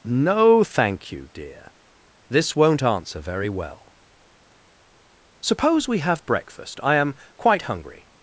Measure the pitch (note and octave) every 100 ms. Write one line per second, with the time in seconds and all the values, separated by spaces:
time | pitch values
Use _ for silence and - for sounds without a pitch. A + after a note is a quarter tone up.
0 | A2 B2 D#3 G#3+ A3 A3+ G#3 - A2 F#2+
1 | - D2+ C#2 - C#2+ - - _ _ _
2 | _ _ _ C3 D#3+ D3 D#3 D3+ C3 G2
3 | D#2 E2+ D#2 F#2 G2+ G2 D#2 - - _
4 | _ _ _ _ _ _ _ _ _ _
5 | _ _ _ _ - A3 D4 E4 C#4 G#3+
6 | D3+ E3 - G#2+ - - - - C3 D3
7 | C#3+ C#3 - - A#3 G3+ - F#2 C2 -
8 | _ _